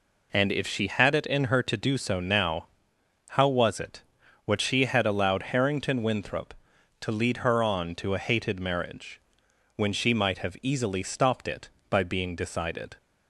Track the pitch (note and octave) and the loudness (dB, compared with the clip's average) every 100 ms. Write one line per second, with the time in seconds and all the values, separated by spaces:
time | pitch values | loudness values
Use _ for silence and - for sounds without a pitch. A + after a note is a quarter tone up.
0 | _ _ _ G2+ G2 F#2+ - - G2 - | _ _ _ 2 2 2 -2 -2 -2 4
1 | C3 D3 - C#3+ B2+ B2+ - A2 - C3+ | 4 4 0 0 2 0 0 -2 0 -2
2 | - F#2 F2+ G#2 F2 D#2+ - _ _ _ | -2 -2 2 2 2 -2 -6 _ _ _
3 | _ _ _ - C#3 B2+ A2+ - - - | _ _ _ 2 4 6 4 2 -10 -12
4 | _ _ _ _ - G#2 - C3 B2+ B2 | _ _ _ _ -2 0 2 2 4 2
5 | G#2+ G2+ G2 F#2+ - C3 C3+ D3 C3+ C3 | 2 2 2 0 0 0 0 0 -2 -2
6 | A2 G#2+ - E2+ - - _ _ _ _ | 0 -2 -4 -8 -8 -20 _ _ _ _
7 | - G#2+ A#2+ A#2+ B2+ A#2 A2 F#2+ E2+ E2+ | -6 0 0 2 2 2 2 0 -4 -6
8 | G2 F#2+ - A2+ - F#2 F#2 F2 D#2 - | -4 -4 0 -2 -2 -4 -2 -2 -4 -10
9 | - - _ _ _ _ _ - G2+ F#2+ | -18 -20 _ _ _ _ _ -2 -2 2
10 | A#2+ A#2 G2 F2+ F#2 - B2+ C#3 A2+ F#2+ | 2 4 2 0 -6 -6 -4 -2 -2 -2
11 | - - C3 B2 - D2 - _ _ G2+ | -6 0 0 0 -6 -10 -12 _ _ 0
12 | F2+ F#2 F2+ E2+ F2+ - E2+ - A1 - | 2 -2 -2 -4 -4 -4 -4 -6 -12 -16
13 | _ _ | _ _